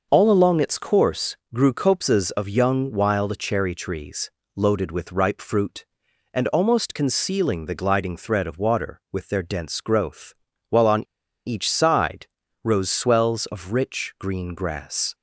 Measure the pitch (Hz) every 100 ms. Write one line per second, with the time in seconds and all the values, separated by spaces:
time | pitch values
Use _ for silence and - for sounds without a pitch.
0 | _ 151 220 196 180 165 - - - 202
1 | 113 78 - - _ 117 135 - 190 190
2 | - 107 90 - 101 104 127 131 135 101
3 | 101 101 101 104 - 101 95 85 - 80
4 | 78 - - _ _ - 104 101 90 85
5 | - 90 95 101 - 104 101 - _ _
6 | _ _ _ 127 120 160 208 233 - -
7 | 143 - - 190 160 87 80 90 95 98
8 | 92 85 - 104 80 78 107 113 78 -
9 | _ 95 - 101 85 95 80 - - 110
10 | 95 - - _ _ _ _ 113 110 107
11 | - _ _ _ - 110 - - 165 147
12 | 80 - - _ _ _ 113 104 95 -
13 | 123 117 113 113 - 98 90 120 135 -
14 | - _ 95 92 90 85 90 76 - -
15 | - -